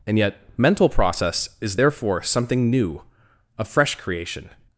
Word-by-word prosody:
And 105 +1 +1
yet 100 -1 -1
"Mental - - +5
process - - -1
is 105 -4 -5
therefore 130 -5 +1
something 120 0 +1
new, 115 - -1 0.5
a 110 - -4
fresh 145 +7 +2
creation." 85 -2 -8
110 Hz, 140 wpm, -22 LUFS, 100-125 Hz, 0.5 s, Mental